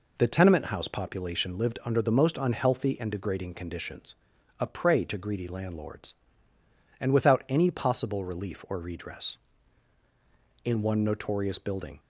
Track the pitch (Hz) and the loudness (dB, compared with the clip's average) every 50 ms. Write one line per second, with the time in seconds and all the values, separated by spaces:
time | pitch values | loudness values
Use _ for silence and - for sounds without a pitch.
0 | _ _ _ - 120 117 - - 180 196 190 165 - - 104 90 82 - - 104 | _ _ _ 0 2 2 6 6 8 8 8 6 2 -2 -4 -4 -4 -4 -4 -6
1 | 95 - - 95 90 87 87 - - 92 90 92 117 120 117 - - 123 113 117 | -6 -6 -6 -6 -6 -4 -4 -4 -4 -4 -2 -2 -2 -2 -2 -4 -4 0 0 2
2 | 107 110 110 127 151 170 - 139 135 127 113 - - 127 131 - - 139 131 - | 2 4 4 4 4 4 2 -2 -2 -2 -2 2 2 2 2 2 0 -2 -2 -2
3 | 120 107 101 98 - 104 95 92 92 87 87 - 90 85 90 82 - - - - | -4 -4 -4 -4 -2 -4 -2 -2 -4 -6 -8 -8 -8 -6 -6 -8 -8 -8 -12 -4
4 | - - - _ _ _ _ _ _ _ _ _ 123 - _ - - 175 170 120 | -4 -4 -4 _ _ _ _ _ _ _ _ _ -6 -6 _ 0 2 4 4 4
5 | 85 - - 95 95 107 104 92 90 87 90 95 95 92 87 78 73 73 - - | 2 -2 -6 -6 -4 -4 -4 -4 -4 -6 -6 -6 -6 -6 -8 -8 -10 -12 -12 -4
6 | - - - _ _ _ _ _ _ _ _ _ _ _ _ _ _ _ _ _ | -4 -4 -4 _ _ _ _ _ _ _ _ _ _ _ _ _ _ _ _ _
7 | 135 131 135 135 - 151 135 - - - 127 151 175 180 - - - 127 123 - | 0 4 4 6 6 6 6 6 2 0 2 2 2 2 2 2 0 0 2 2
8 | - 101 104 101 92 90 90 87 101 92 80 - - - 98 90 82 87 85 85 | -2 -2 -2 -4 -4 -4 -4 -4 -4 -6 -8 -10 -8 -6 -6 -6 -6 -8 -8 -8
9 | - - - - - - - _ _ _ _ _ _ _ _ _ _ _ _ _ | -10 -14 -10 -8 -8 -8 -8 _ _ _ _ _ _ _ _ _ _ _ _ _
10 | _ _ _ _ _ _ _ _ _ _ _ _ _ 120 120 110 104 110 110 107 | _ _ _ _ _ _ _ _ _ _ _ _ _ -2 0 0 2 2 2 2
11 | 107 107 107 - - - 104 101 101 98 95 - _ 104 98 98 87 71 71 71 | 2 2 0 -2 -2 -4 -2 -2 0 -2 -2 -2 _ -4 -4 -4 -6 -8 -12 -14
12 | _ | _